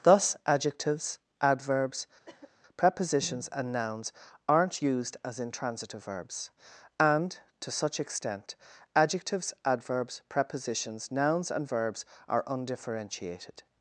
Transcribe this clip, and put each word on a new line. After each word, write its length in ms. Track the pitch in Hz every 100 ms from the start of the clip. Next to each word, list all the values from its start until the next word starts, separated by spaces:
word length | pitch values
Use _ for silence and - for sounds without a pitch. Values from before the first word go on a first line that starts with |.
Thus 320 | 170 196 - -
adjectives, 720 | - 143 147 - 151 151 - - _ _
adverbs, 640 | 139 135 135 135 131 - - _ - - - _ _ -
prepositions, 720 | 180 185 175 143 - 123 -
and 240 | 143 127
nouns 400 | 123 113 110 113 - - - -
aren't 360 | 156 185 -
used 340 | 143 127 120 -
as 160 | 127 117
intransitive 640 | 120 117 127 117 110 107
verbs; 480 | 101 95 82 - - _ - - - -
and, 400 | 156 151 180 - _ _
to 100 | -
such 300 | - 151 -
extent, 560 | 143 - 123 101 - - - - - 151
adjectives, 580 | 156 185 - 196 - -
adverbs, 580 | 135 127 - 127 123 - _
prepositions, 840 | 139 139 143 123 113 117 110 -
nouns 400 | 131 143 170 175
and 160 | - 143
verbs 380 | 120 113 101 - - -
are 160 | 117 -
undifferentiated. 1120 | 131 127 127 - 113 104 - 92 87 - - _ _